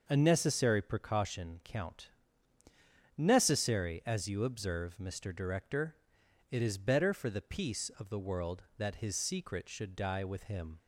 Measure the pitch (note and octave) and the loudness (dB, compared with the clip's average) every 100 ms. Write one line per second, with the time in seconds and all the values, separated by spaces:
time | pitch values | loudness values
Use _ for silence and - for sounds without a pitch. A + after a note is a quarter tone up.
0 | _ C#3+ D#3 E3+ D#3 - B2 G#2 - G#2+ | _ 6 6 6 4 2 4 4 2 -6
1 | - G#2+ G2+ - E2 E2+ - A2+ E2 - | 0 0 0 -4 -8 -10 -8 -6 -6 -10
2 | - _ _ _ _ _ - _ _ _ | -20 _ _ _ _ _ -20 _ _ _
3 | _ - D#3+ B3+ - C#3+ - G#2+ F2 E2 | _ 0 6 6 6 2 2 2 0 -4
4 | - A2 F#2 G2 B2 A2+ G2 E2+ F2 - | -2 -2 -2 0 -2 -2 -2 -2 -4 -8
5 | F#2 - G2+ F2 F#2 F#2+ _ C#3 D#3+ - | -8 -8 -10 -6 -4 -4 _ -4 -4 -8
6 | _ _ _ _ _ B2 A#2 G2 G2 C#3 | _ _ _ _ _ -2 0 0 2 4
7 | F#3 G3 B2 G2+ - - E3 G2+ - - | 4 0 -2 -4 -6 -4 -4 -4 -6 -10
8 | G2 G#2 F#2+ F2+ E2+ F#2 - - G#2 - | -6 -6 -2 -2 -2 -6 -12 -6 -6 -4
9 | A2 F#2 - F#3 - F#2 - - G#2 F#2 | -4 -2 -2 -4 -4 -8 -8 -10 -8 -4
10 | F#2+ F#2+ F#2+ F#2+ - G2 D#2+ D#2+ | -2 -2 -4 -6 -6 -6 -6 -10